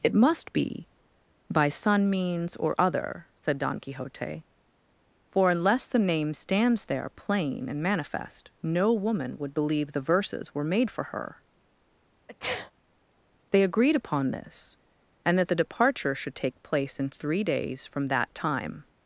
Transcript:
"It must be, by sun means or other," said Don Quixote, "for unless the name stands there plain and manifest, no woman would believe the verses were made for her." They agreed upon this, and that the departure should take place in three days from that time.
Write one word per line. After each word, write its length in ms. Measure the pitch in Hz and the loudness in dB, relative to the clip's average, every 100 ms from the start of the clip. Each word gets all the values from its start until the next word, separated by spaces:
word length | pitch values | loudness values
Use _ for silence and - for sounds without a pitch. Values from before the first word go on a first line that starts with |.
"It 120 | - | 2
must 360 | 190 262 339 - | 6 4 4 -2
be, 360 | 151 139 - - _ _ _ _ _ _ | -2 -2 -4 -14 _ _ _ _ _ _
by 200 | 165 147 | 2 2
sun 400 | - 208 202 202 | 2 2 2 2
means 460 | 190 180 175 170 | 0 -2 -2 -4
or 180 | - 156 - | -4 -2 2
other," 480 | 185 147 - - - | 2 0 -6 -10 -16
said 240 | _ - 139 | _ -4 -2
Don 200 | 135 - | -2 -4
Quixote, 640 | - 131 127 - - 156 - _ _ _ _ _ _ _ _ | -8 -10 -10 -8 -8 -8 -14 _ _ _ _ _ _ _ _
"for 220 | 190 185 | 2 4
unless 340 | 175 180 254 | 4 4 2
the 140 | - 233 | 2 2
name 340 | 190 160 151 | 4 2 0
stands 520 | 156 - 196 240 233 | -4 -2 2 2 0
there 240 | - 135 - | -2 -4 -4
plain 600 | - - 202 147 131 131 | -10 -2 0 0 -4 -4
and 140 | 147 | -2
manifest, 680 | 170 196 147 - - - - _ | 0 0 -2 -6 -8 -16 -20 _
no 280 | 160 170 208 | -2 2 2
woman 440 | 226 202 202 127 135 | 2 0 -2 -2 -6
would 160 | 143 | -4
believe 380 | 147 151 151 147 | 0 0 0 0
the 100 | 143 | -2
verses 540 | 135 180 208 - - | 2 2 2 -6 -6
were 80 | 147 | -4
made 260 | 151 196 247 | 0 2 0
for 160 | - | -2
her." 380 | - - - - _ _ _ _ _ _ _ _ - - - - - _ _ _ _ _ _ _ _ | -6 -6 -8 -12 _ _ _ _ _ _ _ _ -20 -10 -6 -6 -8 _ _ _ _ _ _ _ _
They 120 | 196 | 4
agreed 320 | 196 208 262 | 4 4 4
upon 360 | 302 - 147 135 | 2 0 0 0
this, 440 | - - - - - _ _ _ _ | -4 -10 -18 -18 -20 _ _ _ _
and 140 | 175 185 | 0 2
that 80 | 175 | 2
the 80 | |
departure 600 | 170 165 - 247 269 143 | 0 0 2 2 2 -4
should 200 | 139 147 | -4 -6
take 280 | - 131 - | -4 -6 -6
place 360 | - 147 139 - | -2 -2 -2 -4
in 100 | 139 | -6
three 360 | - 147 175 | -4 -4 -2
days 400 | 196 131 - 131 | 0 -2 -2 -8
from 220 | - 143 139 | -8 -4 0
that 280 | 131 - | 0 -2
time. 480 | - 156 135 82 - - _ | -4 -2 -2 -4 -10 -18 _